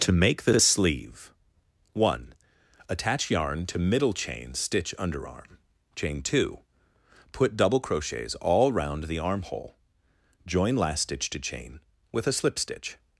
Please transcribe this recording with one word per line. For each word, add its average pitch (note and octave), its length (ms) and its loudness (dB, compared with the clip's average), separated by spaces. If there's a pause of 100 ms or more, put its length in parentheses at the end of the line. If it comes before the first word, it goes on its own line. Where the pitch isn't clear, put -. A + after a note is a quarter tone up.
To - 100 2
Make F#2 340 4
the A#2+ 100 6
the A#2 100 6
Sleeve: - 720 2 (600)
one, D#2+ 440 0 (520)
Attach A2+ 440 -2
yarn D#2+ 340 0
to - 140 -4
middle A2+ 340 2
chain B1 400 -8
stitch - 460 -2
underarm. C#2 580 -8 (380)
Chain D2 260 -4
two, - 380 -2 (720)
Put A2 240 2
double G#2+ 240 4
crochets A#1+ 560 -4
all G#2 360 4
round D2+ 340 -2
the D#2+ 120 -2
armhole. F2 560 -4 (720)
Join F#2 300 2
last D#2 240 0
stitch - 300 -4
to - 100 -8
chain B1+ 400 -10 (320)
with A2+ 160 0
a C3+ 40 2
slip - 280 0
stitch. - 380 -8 (220)